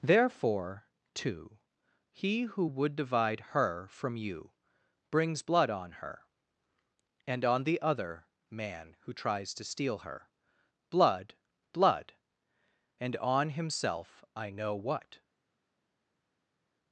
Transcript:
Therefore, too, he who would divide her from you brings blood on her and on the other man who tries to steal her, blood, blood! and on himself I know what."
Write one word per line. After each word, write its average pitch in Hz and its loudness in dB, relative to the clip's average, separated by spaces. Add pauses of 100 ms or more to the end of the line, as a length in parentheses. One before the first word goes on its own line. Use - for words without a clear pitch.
Therefore, 117 2 (280)
too, 92 -6 (540)
he 214 -2
who 208 -2
would 147 0
divide 117 2 (100)
her 95 0
from 120 -6
you 101 -6 (600)
brings 160 0
blood 165 4
on 90 -6
her - -12 (1000)
and 127 0
on 127 4
the 160 0
other 101 -2 (240)
man 87 -10
who 123 -10
tries 101 -4
to 110 -10
steal 123 -4
her, - -12 (600)
blood, 107 4 (400)
blood! 104 4 (840)
and 123 -2
on 135 2
himself 131 -4 (120)
I 107 -8
know 104 -4
what." 117 -6 (1700)